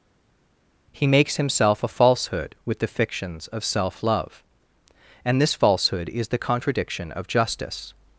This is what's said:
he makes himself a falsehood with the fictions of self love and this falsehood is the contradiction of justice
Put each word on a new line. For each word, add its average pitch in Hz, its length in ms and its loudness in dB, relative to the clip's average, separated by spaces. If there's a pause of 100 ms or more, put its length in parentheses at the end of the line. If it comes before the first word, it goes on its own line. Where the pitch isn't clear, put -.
(920)
he - 160 0
makes 139 280 4
himself 117 480 2
a 117 40 -4
falsehood 120 680 2 (100)
with 113 140 -2
the 107 80 -2
fictions 90 600 -4
of 113 160 -8
self - 380 -4
love 110 420 -2 (800)
and 123 160 0
this 143 140 2
falsehood 95 560 0
is 117 200 -6
the 120 120 -2
contradiction 117 720 -4
of - 160 -10
justice - 680 -4 (240)